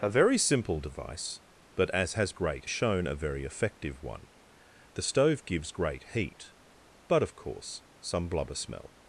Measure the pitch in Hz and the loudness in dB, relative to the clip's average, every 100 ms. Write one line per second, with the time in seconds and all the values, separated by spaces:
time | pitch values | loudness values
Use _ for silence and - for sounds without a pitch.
0 | 104 113 202 262 - 135 104 80 73 - | 4 6 6 6 4 2 2 -2 -4 -8
1 | - 65 - - - - - - 92 90 | -10 -10 -10 -12 -18 -20 -10 0 2 2
2 | 92 - 98 - 85 69 - - 120 95 | 0 0 -2 0 -2 -2 -6 0 2 2
3 | 85 71 73 69 67 - 110 - 73 67 | 0 -2 -2 -4 -6 -2 -4 -2 -8 -8
4 | 62 52 - - - - - - - - | -10 -12 -16 -20 -20 -20 -20 -20 -12 -6
5 | - - 147 151 - 85 76 - 82 69 | 0 4 4 2 -2 -4 -4 -2 -2 -2
6 | - 120 82 - - - - - - - | -6 -4 -4 -8 -20 -20 -20 -20 -20 -20
7 | - 165 107 - - - - - - - | 0 2 2 -4 -10 -10 -12 -16 -18 -14
8 | - 87 87 85 67 - - 50 - - | -4 -4 -2 -2 -2 -6 -8 -12 -16 -20